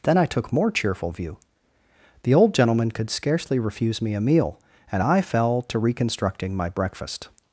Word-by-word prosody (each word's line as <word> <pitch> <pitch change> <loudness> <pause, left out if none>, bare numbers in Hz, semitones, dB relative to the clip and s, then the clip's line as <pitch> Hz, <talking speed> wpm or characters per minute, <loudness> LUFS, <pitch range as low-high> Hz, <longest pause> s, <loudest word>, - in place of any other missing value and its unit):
Then 155 +3 +4
I 180 - +5
took 120 -5 -4
more 225 +1 +2
cheerful 95 - -2
view. 85 -2 -9 0.9
The 125 - +3
old 210 +7 +7
gentleman 115 -2 +3
could 110 0 -6
scarcely 145 +1 -1
refuse 110 0 -3
me 110 -2 -2
a 100 - -3
meal, 150 +7 +2 0.3
and - - -1
I 180 +5 +4
fell 120 -6 0
to 115 -1 -3
reconstructing 110 -5 -2
my 90 -2 -3
breakfast. 95 +1 -6
115 Hz, 175 wpm, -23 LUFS, 100-135 Hz, 0.9 s, old